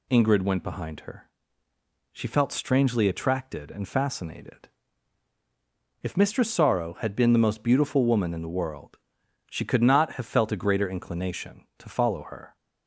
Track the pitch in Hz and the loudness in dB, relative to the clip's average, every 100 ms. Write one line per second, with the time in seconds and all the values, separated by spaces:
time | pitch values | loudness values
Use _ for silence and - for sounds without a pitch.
0 | _ 123 110 104 95 92 - 92 80 78 | _ 2 4 4 2 -2 -4 -6 -8 -8
1 | - - _ _ _ _ _ _ _ _ | -14 -16 _ _ _ _ _ _ _ _
2 | _ - 117 147 139 - - 131 135 117 | _ -10 -2 0 0 -4 0 2 2 2
3 | 101 90 135 131 - 76 73 104 98 135 | 2 2 -2 -2 -4 -12 -10 -10 -4 -2
4 | 139 - 82 80 - - - _ _ _ | -2 -6 -10 -10 -16 -20 -20 _ _ _
5 | _ _ _ _ _ _ _ _ _ _ | _ _ _ _ _ _ _ _ _ _
6 | - - 202 - 226 - 147 95 82 - | -6 0 0 2 0 2 2 2 -2 -6
7 | 110 104 120 117 110 104 117 131 147 143 | -6 2 4 6 4 0 2 2 4 2
8 | 120 113 87 82 82 90 82 73 - _ | 2 2 0 -4 -4 -4 -4 -8 -16 _
9 | _ _ _ _ _ - 110 120 120 139 | _ _ _ _ _ -8 -2 2 4 4
10 | 156 - 117 127 110 101 101 98 98 92 | 2 -4 -2 0 0 0 0 0 0 -4
11 | - 85 92 87 - - _ _ - - | -6 -4 -4 -6 -12 -18 _ _ -10 -2
12 | 120 85 - - - _ _ _ | -2 -2 -10 -14 -16 _ _ _